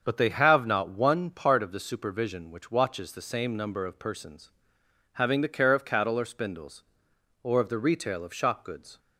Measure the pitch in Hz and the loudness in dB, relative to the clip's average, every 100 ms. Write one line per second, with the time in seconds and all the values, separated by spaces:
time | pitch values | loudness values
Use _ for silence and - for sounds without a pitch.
0 | - 110 113 101 151 151 117 98 90 95 | -4 0 0 6 6 6 4 0 0 0
1 | 131 165 175 - 143 127 101 95 - 123 | 2 2 -2 -2 4 4 2 -8 -8 -6
2 | 107 98 113 90 82 85 - 120 127 - | -6 -4 -4 -6 -12 -16 -4 0 0 -2
3 | 87 - - 117 123 110 107 98 92 - | -12 -12 -8 -6 -4 -4 -4 -4 -6 -6
4 | 113 101 87 76 - _ _ _ _ _ | -8 -8 -14 -18 -20 _ _ _ _ _
5 | _ - 123 139 147 - 131 135 - 113 | _ -2 0 2 0 2 4 4 2 0
6 | 107 117 113 - 107 85 71 - _ _ | 0 -2 -4 -6 -8 -8 -14 -18 _ _
7 | _ _ _ _ 123 123 107 117 131 160 | _ _ _ _ 0 2 2 0 0 0
8 | 110 90 87 - 127 113 - 78 - - | -4 -6 -8 0 0 0 -8 -12 -14 -20
9 | _ | _